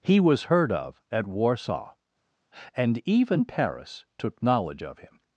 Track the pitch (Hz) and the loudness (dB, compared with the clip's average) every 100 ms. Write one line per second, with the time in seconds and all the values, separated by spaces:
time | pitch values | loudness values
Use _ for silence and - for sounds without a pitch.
0 | - 202 170 139 - 175 156 85 65 - | 4 6 6 4 2 2 2 -2 -4 -14
1 | _ 113 98 95 117 123 - 98 107 _ | _ -4 -4 0 0 0 -4 -6 -8 _
2 | _ _ _ _ _ - - - 120 117 | _ _ _ _ _ -20 -12 -2 0 0
3 | - 226 254 170 240 - 113 64 - - | 0 0 2 0 -2 -2 -4 -4 -14 -20
4 | _ - - _ 120 123 85 71 78 64 | _ -8 -8 _ 0 0 -2 -10 -14 -14
5 | - _ _ | -20 _ _